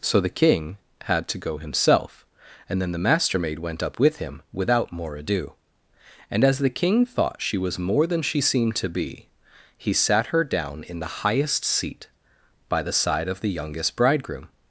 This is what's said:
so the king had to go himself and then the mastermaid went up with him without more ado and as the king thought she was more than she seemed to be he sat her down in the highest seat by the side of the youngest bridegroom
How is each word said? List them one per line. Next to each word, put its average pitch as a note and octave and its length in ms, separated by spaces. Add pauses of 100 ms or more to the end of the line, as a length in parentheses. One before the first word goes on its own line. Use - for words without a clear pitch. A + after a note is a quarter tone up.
so - 180
the F2+ 100
king F#2+ 480 (260)
had E2+ 260
to - 80
go E2 200
himself - 680 (420)
and F#2 140
then F2+ 100
the E2+ 60
mastermaid F2 600
went E2 240
up D#2 160
with D3 180
him D2 240 (100)
without A2 400
more E2 240
ado D2+ 380 (760)
and G#2+ 140
as C3+ 160
the C3+ 100
king G3+ 360
thought - 360
she - 160
was F#2 200
more G2+ 300
than E3+ 140
she D3 200
seemed A#2 360
to F#2 120
be E2 400 (480)
he - 160
sat G#2+ 340
her E3 160
down D#2 400
in F2 160
the - 260
highest B2+ 400
seat - 440 (600)
by E2 120
the - 120
side D#2+ 340
of F#2 140
the G#2+ 80
youngest D#2+ 460
bridegroom A#2+ 540 (200)